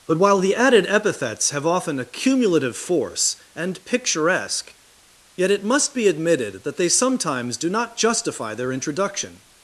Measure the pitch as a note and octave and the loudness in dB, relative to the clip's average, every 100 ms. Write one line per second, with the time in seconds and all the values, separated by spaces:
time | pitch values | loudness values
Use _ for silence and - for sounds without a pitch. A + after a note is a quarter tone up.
0 | - D#3 G3 G3 F#3+ G3+ C4 A#3 F#3 G#3 | 0 2 4 4 2 2 6 6 6 2
1 | G#3 - A#2+ G#2+ - C#3+ D3+ F3+ - C#3 | 0 -2 -6 -2 -2 0 0 0 -2 -6
2 | B2 - C4 C4+ A3+ D#3+ C3 G#2+ - E3+ | -6 -2 2 4 4 4 2 -4 -2 0
3 | G2 - - - - - F3+ F3 - A#3+ | 0 -2 -2 -2 -14 -8 -8 -8 -4 -2
4 | - E3 D#3+ E3+ G2 - - - _ _ | 0 0 2 0 -2 -6 -8 -20 _ _
5 | _ _ _ - F#3 G3 G3+ C#4 - B3+ | _ _ _ -2 0 0 2 0 0 2
6 | G#3 D#3 E3 D#3 G#2 F#2+ D3 - F3 - | 2 2 2 2 0 -6 -10 -2 0 2
7 | B3+ B3+ E3 B2+ A#2+ A#2 E3 G#3+ A#3 - | 2 0 -2 -2 -4 -4 -2 -2 -4 0
8 | A3 A3+ E3+ - A2+ G#2+ B2+ C3 - D3 | 0 0 -4 -6 -8 -4 -4 -4 -4 -2
9 | G3 - F#2+ F2+ _ _ | -2 -4 -10 -14 _ _